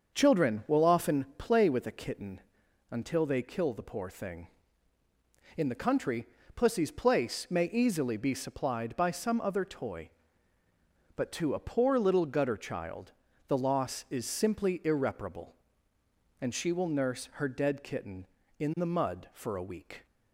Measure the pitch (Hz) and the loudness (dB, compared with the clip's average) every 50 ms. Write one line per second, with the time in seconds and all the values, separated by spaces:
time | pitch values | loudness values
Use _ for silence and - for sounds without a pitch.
0 | _ _ _ - 269 285 262 180 160 120 107 107 - - 151 151 160 170 175 170 | _ _ _ 6 6 8 8 8 4 2 2 -2 -2 2 4 6 6 6 6 4
1 | - - 151 139 131 - - - - - 233 233 214 170 127 120 - 110 - - | 4 0 0 0 0 -4 -10 -16 0 4 4 6 6 4 4 0 -2 -4 -10 -8
2 | - - 127 - 104 101 95 92 - _ _ _ _ _ _ _ _ _ 120 120 | -8 -8 -8 -8 -8 -12 -12 -14 -18 _ _ _ _ _ _ _ _ _ -8 -8
3 | 113 - 170 165 160 139 139 127 120 - - - 175 143 110 104 - - - 110 | -6 -2 0 0 2 2 0 -2 -2 -4 -4 -2 -2 -2 -2 -6 -12 -8 -8 -8
4 | 92 92 - - 110 95 87 82 85 - _ _ _ _ _ _ _ _ _ _ | -8 -8 -8 -10 -10 -10 -8 -10 -14 -18 _ _ _ _ _ _ _ _ _ _
5 | _ _ _ _ _ _ _ _ _ - - - 156 131 120 - - 233 277 262 | _ _ _ _ _ _ _ _ _ -14 -6 -4 -2 -2 -2 0 0 2 2 2
6 | - 147 120 117 117 - _ _ _ - - - 240 226 - 185 156 131 - - | 0 -2 -4 -4 -6 -10 _ _ _ -20 -2 2 2 2 2 2 -2 -2 -4 0
7 | - 247 254 170 123 110 - - - _ 175 165 175 - - 233 247 247 190 160 | 2 4 4 4 0 -2 -6 -10 -8 _ 0 0 0 2 2 2 2 2 2 0
8 | 135 123 113 101 113 139 127 - - 139 _ - - 139 120 113 117 113 110 - | 0 -2 -2 0 0 -2 -2 -2 -6 -12 _ -4 -2 -2 -2 -2 -4 -4 -2 0
9 | 175 180 170 - - 240 233 233 - 196 180 202 185 - - - 139 110 90 82 | 0 0 0 -4 -2 -2 -2 0 -2 -2 -2 -2 -4 -4 -8 -10 -8 -8 -8 -10
10 | 82 - _ _ _ _ _ _ _ _ _ _ _ _ _ _ _ _ _ _ | -12 -14 _ _ _ _ _ _ _ _ _ _ _ _ _ _ _ _ _ _
11 | _ _ _ - 131 - - - 170 143 101 - - - - 233 240 269 277 254 | _ _ _ -4 -4 -4 -2 -2 0 0 0 -2 -4 -2 2 4 4 4 4 4
12 | 208 190 185 185 170 143 123 147 139 123 110 95 - - 107 87 82 82 - - | 4 4 4 4 2 2 2 2 2 2 0 -4 -4 -8 -6 -6 -6 -8 -10 -10
13 | 95 - _ _ _ _ _ _ _ _ 147 131 127 131 139 135 135 - - - | -14 -16 _ _ _ _ _ _ _ _ -2 0 2 2 2 0 0 -2 -6 -12
14 | - _ 147 127 113 - - - - 214 208 - 202 190 185 160 - 156 156 143 | -10 _ -6 -6 -4 -4 -2 0 2 2 2 2 0 -2 -2 0 0 0 2 2
15 | 131 113 - - 107 92 92 87 85 - _ _ _ _ _ _ _ _ _ _ | 2 -2 -2 -4 -10 -8 -8 -10 -14 -14 _ _ _ _ _ _ _ _ _ _
16 | _ _ _ _ _ _ _ _ 135 123 113 - - 175 170 175 185 170 151 139 | _ _ _ _ _ _ _ _ -6 -4 -4 -2 -2 0 0 0 0 0 0 0
17 | 135 127 123 - - - - - 147 135 127 - 143 143 143 135 - - 143 - | 0 0 -2 -6 -10 -14 -6 -4 -4 -4 -2 0 0 0 0 -2 -6 -6 -6 -6
18 | - 101 95 92 92 _ _ _ _ _ _ _ 151 147 160 175 175 170 175 175 | -6 -8 -12 -12 -14 _ _ _ _ _ _ _ -2 -2 0 0 -2 0 0 0
19 | 147 92 90 90 - - _ - - 123 104 92 90 98 92 82 - _ - - | 0 -2 -4 -8 -12 -20 _ -8 -6 -4 -4 -4 -6 -8 -10 -14 -14 _ -20 -20
20 | _ _ _ _ _ _ | _ _ _ _ _ _